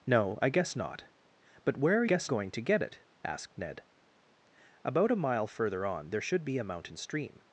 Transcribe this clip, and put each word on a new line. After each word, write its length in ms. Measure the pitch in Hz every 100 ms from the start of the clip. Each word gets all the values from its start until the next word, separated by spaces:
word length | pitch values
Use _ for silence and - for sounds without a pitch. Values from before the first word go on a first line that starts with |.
"No, 340 | - 120 98 107
I 80 | 135
guess 260 | 180 180
not. 300 | 131 76 - - _ _ _ _ -
But 140 | - 120
where 220 | 147 214
are 60 |
guess 260 | 240 175
going 260 | - 120 95
to 100 | 117
get 200 | 117 208
it?" 200 | - - - _
asked 340 | - 76 - -
Ned. 260 | 85 71 - _ _ _ _ _ _ - - _
"About 280 | - 135 226
a 40 |
mile 320 | 226 139 120 110
further 380 | - 110 92
on 260 | 98 85 76
there 100 | 107
should 240 | - 185
be 120 | 147 131
a 60 |
mountain 340 | 101 87 - 80
stream. 460 | - 151 135 - _